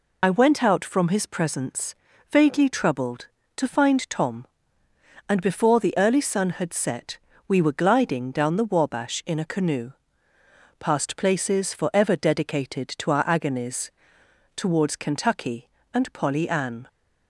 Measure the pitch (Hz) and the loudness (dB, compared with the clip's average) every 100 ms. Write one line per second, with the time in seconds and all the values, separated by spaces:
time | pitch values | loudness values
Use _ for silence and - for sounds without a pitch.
0 | _ _ 185 185 262 294 233 175 - 190 | _ _ 0 4 4 4 4 2 0 0
1 | 175 208 - - 160 - 131 - - - | 0 0 -4 -4 -4 -2 -6 -6 -10 -12
2 | _ _ _ 294 302 285 277 - 185 139 | _ _ _ 4 4 4 0 2 0 0
3 | 127 120 - _ _ - 262 - 277 262 | -4 -8 -16 _ _ -6 -2 2 4 2
4 | - - 139 117 127 _ _ _ _ _ | 0 -2 -2 -2 -14 _ _ _ _ _
5 | _ - - 202 190 - 226 233 190 - | _ -20 -4 0 0 2 4 4 2 2
6 | 208 277 - 214 185 - 175 - - 120 | 2 2 0 -2 -2 -2 -6 -4 -6 -6
7 | - - _ _ - 190 156 143 175 247 | -10 -18 _ _ 0 2 2 2 2 4
8 | 247 127 127 143 151 175 233 175 147 117 | 2 -2 -4 -2 0 0 0 0 0 -4
9 | 117 - - 156 156 - 180 139 117 - | -8 -10 -6 -6 -4 -2 -2 -2 -6 -16
10 | _ _ _ _ _ _ _ _ - 156 | _ _ _ _ _ _ _ _ -2 -2
11 | - - 190 190 - 196 190 - 156 202 | -2 -2 0 0 0 -2 -2 -4 0 2
12 | 196 175 160 151 151 147 135 - 127 - | 2 2 2 0 -2 -4 -4 -8 -8 -6
13 | - 143 - 170 151 127 123 127 - _ | 0 0 2 0 0 -4 -4 -8 -10 _
14 | _ _ _ _ _ - 196 165 151 - | _ _ _ _ _ -6 0 2 2 0
15 | - 147 233 226 131 117 _ _ _ 247 | -4 0 -2 -2 -6 -10 _ _ _ -2
16 | 262 - 147 143 170 165 127 117 127 _ | -2 -2 -2 -2 -2 -2 -4 -10 -16 _
17 | _ _ | _ _